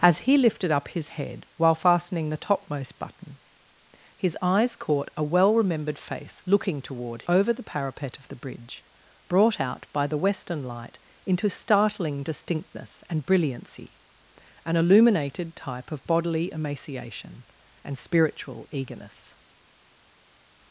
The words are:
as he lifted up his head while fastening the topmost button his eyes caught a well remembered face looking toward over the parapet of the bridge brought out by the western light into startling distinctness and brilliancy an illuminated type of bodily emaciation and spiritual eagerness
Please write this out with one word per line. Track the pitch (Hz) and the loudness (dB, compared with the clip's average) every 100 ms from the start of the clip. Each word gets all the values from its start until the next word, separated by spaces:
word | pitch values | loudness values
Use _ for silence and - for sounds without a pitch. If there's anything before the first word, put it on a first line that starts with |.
as | 175 160 | 6 4
he | - | 4
lifted | 277 247 - 170 | 4 4 2 -2
up | 147 - | -2 -2
his | 170 151 | -8 -8
head | - 131 117 - - | -8 -8 -8 -16 2
while | 165 | 2
fastening | 160 180 175 - 170 156 | 4 4 4 0 -4 -2
the | 151 | -4
topmost | - 202 - 143 135 - | -2 -2 0 -6 -6 -8
button | - - - 135 _ _ _ _ _ - - _ | -10 -10 -18 -18 _ _ _ _ _ -20 -20 _
his | 185 - | -4 0
eyes | 180 190 240 | 0 2 2
caught | - - 143 135 | -2 -2 0 -2
a | - | -6
well | 151 175 196 | 0 4 4
remembered | 226 202 156 147 147 | 4 2 0 -4 -6
face | - 135 - - - | -8 -10 -10 -12 0
looking | 202 - 147 | 0 2 -4
toward | - 123 120 117 - | -6 -8 -6 -6 2
over | 180 208 | 2 2
the | 233 | -2
parapet | - 151 139 - 135 - | -4 -4 -4 -4 -8 -8
of | - | -14
the | 120 | -10
bridge | 135 120 120 - _ _ _ _ _ | -10 -10 -14 -18 _ _ _ _ _
brought | 180 226 - | 4 4 2
out | 127 - - | -4 -4 -4
by | 147 143 | -2 0
the | 147 | 2
western | 185 202 - 160 | 0 -2 -6 -6
light | 127 120 117 - _ _ - | -6 -8 -12 -16 _ _ -2
into | 180 208 | 0 0
startling | - - 202 214 - 160 143 | -4 2 4 4 0 -2 -2
distinctness | 139 151 - 156 - - 98 - - | -4 -6 -4 -4 -4 -14 -14 -18 -6
and | 160 139 | -4 2
brilliancy | 185 156 120 - - - _ _ _ _ - - - 165 | 2 2 -2 -12 -16 -16 _ _ _ _ -20 -20 -12 0
an | 170 | 2
illuminated | 170 202 233 185 143 - 165 - | 8 8 8 4 -2 -4 -8 -8
type | - 127 - | -8 -8 -8
of | 147 - | -10 0
bodily | 165 165 165 175 | 0 2 -2 -2
emaciation | 156 151 143 - 131 123 - 180 120 - _ _ _ | -4 -4 -6 -8 -10 -10 -12 -14 -18 -20 _ _ _
and | - 139 | -10 -8
spiritual | - 170 160 - - 117 - | 0 2 2 0 -12 -12 -8
eagerness | 143 127 120 107 - - - _ _ _ _ _ _ _ _ _ _ _ _ _ | -8 -6 -10 -14 -16 -20 -20 _ _ _ _ _ _ _ _ _ _ _ _ _